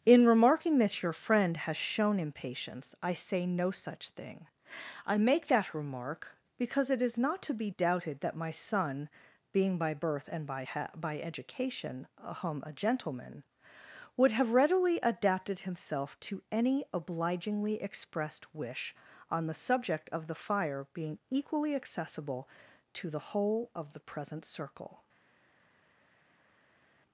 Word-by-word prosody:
In 240 +2 +12
remarking 265 +7 +8
that 205 -4 +3
your 170 -2 +1
friend 195 -1 +4
has 160 0 -3
shown 210 +1 +2
impatience, 135 -4 -6
I 180 0 +1
say 180 +2 -1
no 180 0 +1
such 190 - -7
thing. - - -14 0.6
I 200 +1 +2
make 275 +9 +5
that 235 - +3
remark, 145 0 -7 0.2
because 265 +2 +1
it 260 -2 +2
is 240 -1 0
not 310 +9 +1
to 290 - +1
be 220 -2 -3
doubted 175 -6 0
that - - -3
my 165 0 -3
son, 160 -4 -2 0.4
being 190 -1 +3
by 160 -2 0
birth 145 -1 -3
and 160 -3 -5
by 135 -1 -5
ha 145 +3 -5
by 160 -2 -4
education 165 - -5 0.2
a - - -8
hum 155 -6 -4
a 155 - -10
gentleman, 200 - -2 0.7
would 260 -2 +6
have 250 0 +5
readily 355 +4 +5
adapted 195 -4 +1
himself 165 -7 -5
to 200 -2 -6
any 255 +6 +2
obligingly 180 +5 -2
expressed 160 -6 -5
wish - - -5 0.4
on 165 -1 0
the 160 -2 -4
subject 185 - +1
of 160 -1 -5
the 165 - -5
fire 155 -11 -1
being 155 -2 -6
equally 295 +2 0
accessible 155 - -4 0.5
to 175 - -5
the 150 +3 -7
whole 215 +3 +1
of 155 -3 -9
the 155 - -13
present 150 +1 -9
circle. - - -8
180 Hz, 145 wpm, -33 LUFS, 155-230 Hz, 0.7 s, In